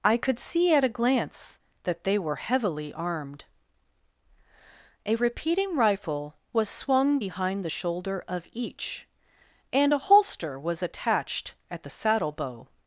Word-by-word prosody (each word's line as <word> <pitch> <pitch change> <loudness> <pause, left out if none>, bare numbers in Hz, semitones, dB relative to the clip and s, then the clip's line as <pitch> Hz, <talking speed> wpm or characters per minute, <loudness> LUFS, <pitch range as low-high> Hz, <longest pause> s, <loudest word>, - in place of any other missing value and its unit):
I 220 +2 +6
could 250 0 -1
see 345 0 +2
at 285 -3 +6
a 250 -1 +1
glance 245 +2 0 0.2
that 175 -2 -3
they 195 +2 +3
were 155 -7 -4
heavily 180 - 0
armed. 155 -5 -6 1.6
A 220 - +2
repeating 325 +11 0
rifle 195 - +1 0.2
was 220 -3 +2
swung 275 +1 +2
behind 190 -3 -2
the 165 - -2
shoulder 180 +3 -3
of 180 -1 -5
each, 245 - -5 0.6
and 285 +2 +5
a 290 - +4
holster 385 - +4
was 170 +3 -3
attached 180 - -1 0.2
at - - -9
the - - -10
saddle 220 -8 +1
bow. 130 -5 -7
205 Hz, 140 wpm, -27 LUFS, 170-260 Hz, 1.6 s, I